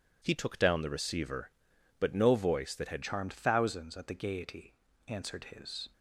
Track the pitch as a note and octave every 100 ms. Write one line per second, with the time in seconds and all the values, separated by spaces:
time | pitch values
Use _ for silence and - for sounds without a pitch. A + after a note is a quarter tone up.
0 | _ _ - E3 - - F#2 E2 D#2 D2
1 | - F2 C2+ C2 - _ _ _ _ _
2 | F#2 G2 A2+ B2 F#2 D2 C2+ - D#2 D2+
3 | - G2+ F#2+ - B2 A2+ A2+ F#2 D#2+ F#2
4 | - F#2 G2+ F#2+ E2 - - _ _ _
5 | - G#2 - F2+ - - - - - _